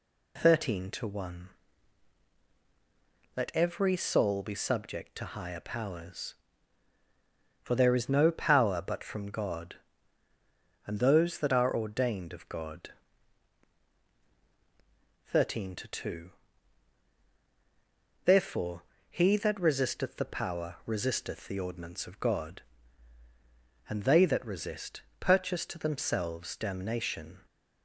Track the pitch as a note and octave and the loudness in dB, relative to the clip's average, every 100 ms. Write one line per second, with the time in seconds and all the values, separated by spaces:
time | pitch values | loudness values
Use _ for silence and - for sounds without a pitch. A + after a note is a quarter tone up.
0 | _ _ _ - E3 D#3+ - G2 F#2 - | _ _ _ 2 6 6 2 -2 -4 -6
1 | A2 G2+ F2+ F2 F#2 _ _ _ _ _ | -6 -6 -6 -8 -14 _ _ _ _ _
2 | _ _ _ _ _ _ _ _ _ _ | _ _ _ _ _ _ _ _ _ _
3 | _ _ _ - B2 D#3+ F3 - G3 F#3 | _ _ _ -6 -2 0 0 2 0 0
4 | - D#3 G#2+ G2 G2 G2+ - A#2 - E2+ | 2 4 4 2 -2 -6 0 0 0 -10
5 | - - A2 G#2+ F2+ E2+ - A#2 G#2+ E2+ | -8 -10 -8 -6 -6 -8 -8 -6 -6 -6
6 | F2 - - - _ _ _ _ _ _ | -10 -12 -12 -14 _ _ _ _ _ _
7 | _ _ _ _ _ _ - A#2+ B2+ B2 | _ _ _ _ _ _ -2 4 6 4
8 | - C#3 D#3+ E3 - C#3+ A2 F2+ F2 G#2 | 2 4 4 2 4 6 6 0 -4 -6
9 | - G#2+ G2+ G#2 G2+ E2 E2+ - _ _ | -6 -8 -6 -4 -4 -4 -8 -16 _ _
10 | _ _ _ _ _ _ _ _ - G#2 | _ _ _ _ _ _ _ _ -6 0
11 | B2 D#3 E3+ - C#3+ B2+ B2+ A#2 G#2+ G#2+ | 4 4 2 -2 0 2 2 0 -2 -2
12 | B2 G2+ E2+ E2+ - E2+ D#2+ D#2+ - - | -2 -2 -6 -10 -8 -6 -6 -10 -16 -20
13 | _ _ _ _ _ _ _ _ _ _ | _ _ _ _ _ _ _ _ _ _
14 | _ _ _ _ _ _ _ _ _ _ | _ _ _ _ _ _ _ _ _ _
15 | _ _ _ D#3+ C3 A#2 F#2+ F#2 - - | _ _ _ 2 2 -2 -6 -10 -12 -8
16 | G#2+ E2+ E2+ _ _ _ _ _ _ _ | -6 -8 -12 _ _ _ _ _ _ _
17 | _ _ _ _ _ _ _ _ _ _ | _ _ _ _ _ _ _ _ _ _
18 | _ _ - F#3+ - G#2+ F2 F2 _ _ | _ _ 6 6 6 -4 -4 -6 _ _
19 | _ - F3+ G3+ G#3+ G#3 E3+ C3+ C3 - | _ 2 4 4 2 4 2 4 0 0
20 | C3 - C3+ - F#2+ F2 E2+ - - G#2+ | -6 -4 -6 -2 -2 -2 -6 -8 -4 -2
21 | B2 - - - - G2 F2+ F2 F2 F2+ | 0 -2 -6 -10 -6 -4 -4 -6 -10 -10
22 | - F2+ A#2+ F#2+ D#2 F#2 - _ - _ | -12 -2 0 0 -4 -12 -20 _ -20 _
23 | - - - _ _ _ _ _ - G#2+ | -20 -20 -20 _ _ _ _ _ -8 -2
24 | G#2 D#3+ F3+ B2+ A2+ F#2 F2 D#2 - - | 4 6 6 2 -2 -6 -6 -8 -12 -14
25 | - _ - F#3 - F3 - - D#3 C#3+ | -20 _ 2 2 2 -6 -6 -4 -4 -2
26 | - G#2 E2+ E2 E2+ - G#2 F#2 G2 A#2 | -2 -2 -2 -6 -10 -6 -4 -2 -4 -4
27 | - - E2 F#2 _ _ _ _ | -4 -8 -12 -16 _ _ _ _